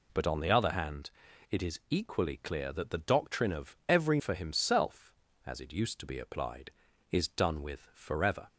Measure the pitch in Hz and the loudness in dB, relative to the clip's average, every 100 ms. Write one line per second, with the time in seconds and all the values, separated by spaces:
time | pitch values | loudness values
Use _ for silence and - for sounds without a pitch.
0 | _ - 87 78 82 113 92 85 78 73 | _ 0 0 0 4 4 4 0 -4 -6
1 | 71 - - - - 95 90 - _ 95 | -12 -16 -20 -20 -4 -2 -2 -6 _ -2
2 | - - 85 69 - 78 69 78 87 82 | 0 0 0 -2 -4 -4 -2 -4 -4 -4
3 | - 135 - - 110 78 69 - - 175 | 4 2 4 0 0 0 -6 -10 2 2
4 | 156 151 - 87 80 - - 233 - - | 4 2 2 -4 -2 -2 2 2 2 -4
5 | - _ _ _ - 65 65 82 90 - | -20 _ _ _ -10 -10 -6 -4 -4 -4
6 | - 65 62 - 62 62 - _ _ _ | -8 -8 -6 -4 -4 -6 -16 _ _ _
7 | _ 90 85 - 90 78 71 69 - - | _ 0 0 2 2 2 -6 -10 -14 -20
8 | - 78 98 - - | -4 2 2 0 -10